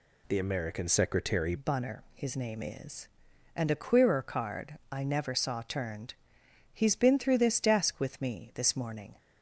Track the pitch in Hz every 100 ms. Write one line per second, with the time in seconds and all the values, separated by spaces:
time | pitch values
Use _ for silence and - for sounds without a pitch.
0 | _ _ - 101 95 95 80 - 87 -
1 | 92 92 - 95 82 87 139 135 123 -
2 | - - 135 135 120 110 80 - - -
3 | - _ - - - - 156 151 - 240
4 | 247 139 - 131 110 98 - 147 - 135
5 | 139 143 143 127 - 117 117 143 117 107
6 | 113 - _ _ _ _ _ - 220 -
7 | 247 269 269 254 233 - 214 214 - -
8 | 135 - 131 104 110 - 123 135 117 110
9 | 101 110 _ _